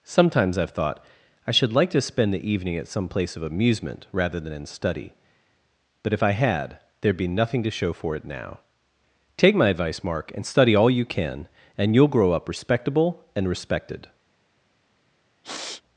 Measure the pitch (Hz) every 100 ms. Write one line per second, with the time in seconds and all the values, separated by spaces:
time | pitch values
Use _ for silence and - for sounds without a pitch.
0 | - - 175 143 95 90 82 - 76 -
1 | _ _ _ _ - 120 123 120 180 151
2 | - - 104 95 104 104 92 85 - 107
3 | 90 98 90 87 78 85 120 110 76 -
4 | - 95 90 85 78 76 71 - 98 76
5 | - _ _ _ _ _ _ _ _ _
6 | 107 101 104 101 131 82 65 - _ _
7 | 110 92 90 90 113 131 110 - 92 80
8 | 82 78 71 67 50 - _ _ _ _
9 | _ _ _ - 180 208 110 85 82 78
10 | 95 80 - - - - 123 101 117 123
11 | 120 - 78 65 82 _ _ - 104 117
12 | 147 127 92 82 - - - 120 - 143
13 | 170 170 _ 104 92 87 - 82 - -
14 | - _ _ _ _ _ _ _ _ _
15 | _ _ _ _ - - - - _